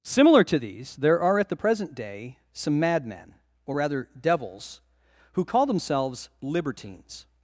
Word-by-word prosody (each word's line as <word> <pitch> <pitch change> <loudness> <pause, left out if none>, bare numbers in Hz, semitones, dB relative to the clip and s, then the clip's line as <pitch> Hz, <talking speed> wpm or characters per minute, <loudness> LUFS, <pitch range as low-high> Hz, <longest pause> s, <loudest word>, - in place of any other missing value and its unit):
Similar 280 +1 +7
to 165 - +1
these, 120 -2 -6
there 155 +5 +3
are 190 +3 +3
at 200 -1 0
the - - -5
present 210 -8 -2
day 120 +2 -12
some 150 -1 -2
madmen, 155 - -2 0.3
or 140 - -7
rather 145 -3 -3
devils, 165 - -3 0.5
who 185 - -1
call 250 - +2
themselves 135 - -3
Libertines. 110 - -8
145 Hz, 145 wpm, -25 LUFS, 125-175 Hz, 0.5 s, Similar